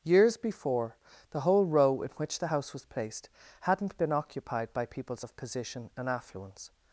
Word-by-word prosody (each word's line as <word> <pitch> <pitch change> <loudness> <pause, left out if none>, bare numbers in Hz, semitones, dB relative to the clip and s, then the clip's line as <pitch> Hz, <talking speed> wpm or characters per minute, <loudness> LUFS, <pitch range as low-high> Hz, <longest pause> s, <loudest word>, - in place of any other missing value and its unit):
Years 200 +7 +8
before, 125 - -2 0.3
the 150 - -4
whole 195 +4 +6
row 140 -5 +5
in - - -4
which 155 0 -3
the 175 - -1
house 150 -4 -1
was 140 - -11
placed 110 0 -7 0.3
hadn't 190 +2 +1
been 165 -3 +1
occupied 135 -6 -3
by 120 - 0
peoples 125 0 -8
of 120 0 -12
position 120 -2 -7
and 130 0 -4
affluence. 95 -6 -7
135 Hz, 175 wpm, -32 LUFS, 120-170 Hz, 0.3 s, Years